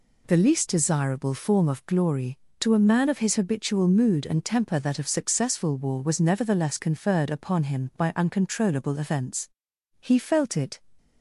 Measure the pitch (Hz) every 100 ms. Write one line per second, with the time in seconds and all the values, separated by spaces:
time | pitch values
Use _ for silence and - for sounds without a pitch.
0 | _ _ - 170 220 330 - 175 147 151
1 | 135 135 135 135 - 202 160 135 - 180
2 | 175 139 127 135 - _ 226 220 208 233
3 | 277 269 220 220 180 220 - 196 180 196
4 | 240 160 - 160 - 240 220 151 143 147
5 | 143 - - - 240 - 165 139 135 131
6 | 143 160 165 196 226 190 151 - 160 151
7 | 208 180 143 147 - 180 143 135 131 -
8 | 165 - 175 202 190 - 214 139 147 143
9 | 147 151 127 - - _ _ _ _ _
10 | - 247 - 311 285 160 131 - - -
11 | _ _